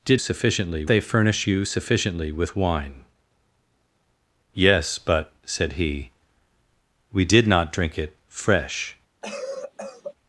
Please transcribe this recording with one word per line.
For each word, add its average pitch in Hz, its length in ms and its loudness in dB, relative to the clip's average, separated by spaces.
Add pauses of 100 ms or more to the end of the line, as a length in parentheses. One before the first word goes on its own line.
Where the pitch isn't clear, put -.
Did 131 180 2
sufficiently 87 680 -2
they 110 120 4
furnish 107 480 2
you 98 180 2
sufficiently 85 680 -2
with 80 240 -4
wine? 76 480 -2 (1500)
Yes, 92 460 2
but, 80 340 0 (120)
said 78 300 -4
he, 73 380 -4 (1000)
we 95 120 2
did 107 240 6
not 85 240 4
drink 85 260 -2
it 78 180 -8 (120)
fresh. - 720 -2 (1300)